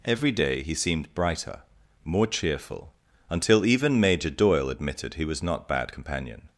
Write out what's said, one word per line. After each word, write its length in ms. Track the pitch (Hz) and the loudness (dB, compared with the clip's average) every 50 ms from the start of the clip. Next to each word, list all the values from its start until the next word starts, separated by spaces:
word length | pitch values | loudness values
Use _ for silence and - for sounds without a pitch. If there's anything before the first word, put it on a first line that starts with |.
| _ | _
Every 280 | 117 117 117 147 147 | -2 -2 0 0 0
day 320 | 117 92 76 67 65 65 69 | 0 0 0 0 0 -4 -4
he 100 | 78 80 | -6 -4
seemed 400 | - - 87 82 80 71 - _ | -4 -2 -2 -2 -2 -4 -6 _
brighter 460 | - 87 87 82 - - - - - - _ _ _ _ _ _ _ _ | -2 -2 0 -2 -4 -8 -12 -12 -14 -18 _ _ _ _ _ _ _ _
more 240 | 80 82 98 113 | -2 0 0 0
cheerful, 640 | 110 - - - 82 73 69 - - - 50 - - _ _ _ _ _ _ _ - | 0 0 -4 -2 -2 -2 -4 -6 -12 -14 -14 -14 -18 _ _ _ _ _ _ _ -6
until 360 | 85 87 - - 110 107 92 | -4 -2 4 6 6 6 6
even 340 | 117 123 127 139 147 135 117 | 4 4 4 4 2 4 4
Major 300 | 104 95 90 78 - 78 | 4 4 4 2 0 -6
Doyle 400 | 69 - 104 101 87 73 67 67 | 2 4 4 6 6 4 2 -2
admitted 440 | 67 - 73 71 - - - 60 - | -4 -4 -6 -6 -6 -6 -10 -10 -6
he 120 | 80 80 | -4 -4
was 180 | 76 80 - 85 | -4 -4 -4 -2
not 240 | 87 82 - - | -4 -4 -4 -4
bad 260 | - 71 64 62 - | -4 -4 -4 -2 -6
companion. 520 | - - 65 - 71 67 65 60 55 - - - _ | -10 -14 -8 -6 -6 -6 -6 -8 -12 -16 -20 -20 _